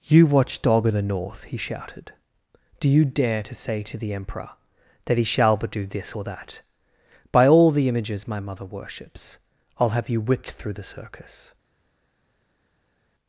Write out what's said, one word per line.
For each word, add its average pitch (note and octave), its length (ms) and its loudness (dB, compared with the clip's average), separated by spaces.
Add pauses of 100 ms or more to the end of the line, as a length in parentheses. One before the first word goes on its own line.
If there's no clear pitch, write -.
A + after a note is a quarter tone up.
"You D#3+ 220 8
watch C#3+ 380 0
dog A2+ 240 2
of G#2+ 60 2
the G#2 100 -2
North!" G2 400 -6
he - 140 -10
shouted. - 560 -12 (680)
"Do D3 100 2
you D3 160 6
dare A#2 380 -2
to - 120 -12
say G#2+ 300 -4
to - 140 -10
the G#2 160 -6
Emperor G2 380 -10 (540)
that A#2 120 2
he A#2 60 2
shall A2 340 4
but G#2 140 -6
do G2+ 140 -6
this G2 280 -8
or G#2 120 -8
that? - 380 -12 (720)
By B2+ 160 6
all E3 240 8
the C#3+ 160 2
images A2 400 -4
my G#2 120 -6
mother G2 260 -10
worships - 760 -14 (380)
I'll A#2 200 0
have A#2 100 -4
you A#2 120 0
whipped A#2+ 320 -2
through G#2 220 -10
the G2+ 100 -10
Circus." - 680 -14 (1800)